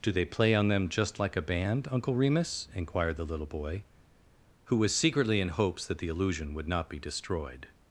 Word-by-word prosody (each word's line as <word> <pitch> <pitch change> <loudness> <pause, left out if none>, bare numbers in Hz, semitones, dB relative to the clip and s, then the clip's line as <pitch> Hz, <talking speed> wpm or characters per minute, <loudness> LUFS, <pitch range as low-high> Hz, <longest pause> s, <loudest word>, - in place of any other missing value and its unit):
"Do 110 - +1
they 90 -2 +1
play 110 +2 +4
on 105 -1 +5
them 100 -3 +2
just 105 +4 -1
like 100 -2 -1
a 90 - +1
band, 95 +10 -1
Uncle 130 +1 0
Remus?" 145 +6 +2
inquired 85 -2 -2
the 85 - -5
little 80 -1 -6
boy, 80 +5 -7 0.8
who 125 - +2
was 105 -2 +3
secretly 140 -10 +4
in 90 - -1
hopes 80 - 0
that - - -3
the 85 - -5
illusion 80 -3 -2
would 80 0 -8
not 85 -1 -2
be 75 - -10
destroyed. - - -6
95 Hz, 205 wpm, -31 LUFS, 85-110 Hz, 0.8 s, on